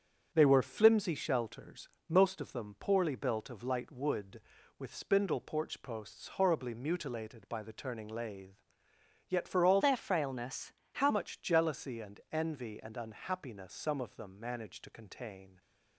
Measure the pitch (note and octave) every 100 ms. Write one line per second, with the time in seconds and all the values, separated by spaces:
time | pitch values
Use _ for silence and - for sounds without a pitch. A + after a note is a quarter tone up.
0 | _ _ _ D#3+ C#3+ C3+ - - A3 A3
1 | F#3+ D3 - B2+ A2+ - - - - _
2 | - E3 F#3+ - B2 B2+ G#2 G2+ - G3
3 | E3+ B2+ C3 A2 - A2 B2 B2+ B2+ B2
4 | C#3+ A#2 G2 A2+ _ - - _ C3 -
5 | - G3+ G3 C3+ - D#3 D#3+ - - A2
6 | G#2 - - - F#3+ D3+ B2 A2+ C#3 F3
7 | C#3 A#2 A2 A#2 G2 A2+ G#2+ - C3+ A#2
8 | G#2+ A2+ A#2 G2 F#2+ G2 _ _ _ _
9 | _ _ _ F3+ - F#3+ F3+ G3 C#4+ C4+
10 | - F3 C#3 B2+ B2+ - - _ _ -
11 | C#4+ A3 - - - E3 E3 C#3 C#3+ A#2
12 | G#2 G2+ _ D#3 D#3+ C#3 A#2 G#2 A2+ A#2
13 | A2 G#2 - F#3 C3 G2+ F#2+ - D3+ C#3+
14 | A#2+ - G2+ G2 A#2 A#2+ G#2+ - - -
15 | G#2+ - A#2 F#2+ F#2+ F#2 _ _ _